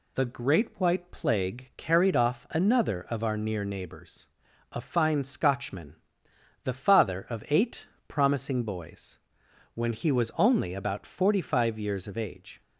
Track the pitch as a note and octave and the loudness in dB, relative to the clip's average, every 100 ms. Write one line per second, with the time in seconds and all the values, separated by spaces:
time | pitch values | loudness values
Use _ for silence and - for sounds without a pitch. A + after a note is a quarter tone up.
0 | _ - B2+ - B2 D#3+ A3+ - F3+ F3+ | _ -4 -4 -2 2 2 0 -2 0 0
1 | - - D#3+ G#2+ F#2+ A#2+ C3 - - E3 | -6 -6 0 0 0 -4 -16 -14 0 2
2 | F#3+ D3 A#2+ B2 - E3 G3 B3+ D3 F2+ | 4 2 0 -2 -4 0 2 2 2 -2
3 | - A2+ A2 G#2+ A2 A2 G2+ G2 F2+ D#2+ | -4 -2 -2 -2 -2 -2 -2 -4 -6 -10
4 | - - - _ _ _ _ B2 - F3 | -16 -20 -20 _ _ _ _ -10 -4 0
5 | D#3 D3 C#3 - D3+ C3 - F2+ D#2 - | 2 0 -2 2 2 2 -6 -10 -10 -16
6 | _ _ _ _ _ _ - D3+ - G3 | _ _ _ _ _ _ -6 -2 4 6
7 | G#2+ F#2 - A2+ - D3+ A#3+ - - _ | 6 0 -4 -8 0 2 2 -4 -20 _
8 | _ - C#3 C#3 - B2+ A2 F#2 E2 F2+ | _ 0 2 2 -2 -2 -2 -6 -8 -14
9 | - - _ _ _ _ _ - A#2 A2 | -18 -20 _ _ _ _ _ -4 -2 0
10 | D#3+ B2+ A2+ - G3+ A#3 F#2 F#2+ G2 G2 | 2 2 0 2 2 2 0 -4 -4 -4
11 | - - F#3+ G3+ - C3 A#2 A2 G#2 G2 | -8 0 2 2 0 0 0 0 -4 -4
12 | G#2 G2+ G#2 D2+ - - _ | -4 -6 -6 -8 -20 -20 _